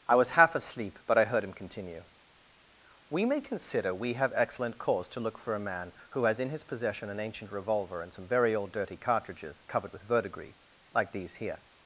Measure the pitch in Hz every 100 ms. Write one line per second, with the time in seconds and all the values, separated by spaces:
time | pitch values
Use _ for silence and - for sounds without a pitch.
0 | - 123 123 - 165 139 - - 101 -
1 | - 113 107 117 98 90 92 - 92 82
2 | 85 - - - - - - - - -
3 | - 156 233 285 277 202 - 123 98 92
4 | 120 120 131 - 117 - 120 113 - 101
5 | 90 127 113 - - 107 101 90 87 -
6 | - 139 113 110 131 151 - 120 117 101
7 | 104 101 110 - 101 101 95 107 90 90
8 | 87 92 92 123 120 110 98 104 95 90
9 | - 113 - 90 78 73 - 120 98 90
10 | 104 117 101 87 80 - - - - 113
11 | 101 104 87 - 107 76 - -